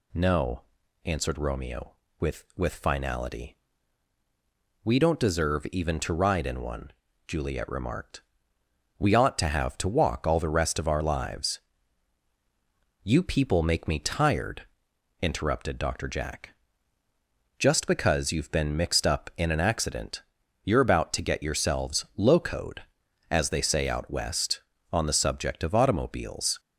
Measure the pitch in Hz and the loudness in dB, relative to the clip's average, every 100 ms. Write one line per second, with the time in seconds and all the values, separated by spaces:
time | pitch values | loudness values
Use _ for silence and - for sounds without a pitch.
0 | _ 85 90 87 64 - _ _ _ _ | _ -2 2 2 0 -6 _ _ _ _
1 | - 76 - 73 73 67 64 60 - _ | -6 -4 -4 -2 -2 -4 -6 -10 -12 _
2 | _ _ 78 - _ - 82 - 80 69 | _ _ -4 -4 _ -4 -4 0 -2 -2
3 | 67 62 62 57 58 _ _ _ _ _ | -2 -4 -6 -8 -12 _ _ _ _ _
4 | _ _ _ _ _ _ _ _ 110 127 | _ _ _ _ _ _ _ _ 0 4
5 | 165 165 113 85 76 73 - 92 82 80 | 4 4 2 2 0 0 -2 -4 -2 -2
6 | - 82 98 95 65 64 60 57 76 _ | -2 2 2 2 -2 -6 -8 -10 -12 _
7 | _ _ - 82 69 64 - 67 60 55 | _ _ -8 -6 -4 -6 -6 -6 -6 -8
8 | - - _ _ _ _ _ _ _ _ | -12 -20 _ _ _ _ _ _ _ _
9 | 98 113 131 - 80 76 65 - 92 131 | 4 6 4 2 -2 0 -2 -2 -2 2
10 | 139 58 80 82 80 80 80 - 78 76 | 0 0 0 2 2 0 0 0 0 0
11 | 78 71 58 50 - - _ _ _ _ | 0 -2 -4 -6 -6 -6 _ _ _ _
12 | _ _ _ _ _ _ _ _ _ _ | _ _ _ _ _ _ _ _ _ _
13 | 92 143 180 - 135 90 82 82 - 78 | 2 2 4 0 2 2 4 0 0 -2
14 | - - 151 82 50 - - _ _ _ | -4 0 2 2 -4 -10 -16 _ _ _
15 | _ _ 82 - 76 64 71 65 67 67 | _ _ -4 0 -2 -2 -4 -4 -4 -4
16 | 67 76 62 - - _ _ _ _ _ | -6 -4 -6 -10 -20 _ _ _ _ _
17 | _ _ _ _ _ _ 131 - - 185 | _ _ _ _ _ _ 2 2 0 0
18 | - 71 71 82 - 82 76 76 85 - | 2 2 0 -4 -2 0 0 0 2 2
19 | - 73 - - 82 78 92 113 - 60 | 2 0 -4 -4 -2 2 0 0 -4 -6
20 | 53 - _ _ _ _ - 120 117 87 | -8 -12 _ _ _ _ 2 4 6 4
21 | - - 85 76 76 76 - 67 67 - | 2 -4 -2 -2 -2 -2 0 0 -2 -4
22 | - - 107 170 - - 82 - - _ | -6 2 6 6 4 -6 -8 -12 -18 _
23 | _ _ _ 82 76 76 - 78 67 60 | _ _ _ 0 0 -2 0 0 0 -4
24 | - 69 58 - - - _ _ _ 87 | -4 -6 -4 -4 -4 -6 _ _ _ 0
25 | 78 - 76 67 69 - 82 107 135 90 | 2 2 0 0 -4 -4 0 4 4 2
26 | 64 120 110 - - - _ | -4 -8 -10 -6 -4 -6 _